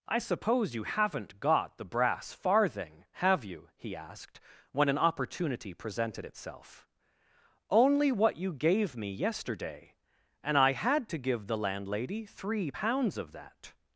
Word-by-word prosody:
"I 230 - +1
suppose 230 - 0
you 110 - -4
haven't 135 - -1
got - - +2
the - - -9
brass - - 0
farthing, 80 0 +1
have 185 - +3
you?" 85 -3 -12
he - - -8
asked, - - -14 0.3
when 145 +1 +3
an 140 - +2
opportunity 150 - -1
presented 110 +3 -5
itself. - - -14 0.8
"Only 275 +6 +6
what 225 -5 +3
you 190 +1 -3
gave 165 - +2
me 105 -3 -5
yesterday, 95 - -5 0.5
and 150 0 +2
I 135 0 +7
had 250 - +1
to 165 - -3
give 125 -6 -2
the 110 - -1
landlady 105 - -3
three 200 -6 -4
pounds 230 - 0
of 75 - -6
that." - - -16
150 Hz, 145 wpm, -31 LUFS, -, 0.8 s, I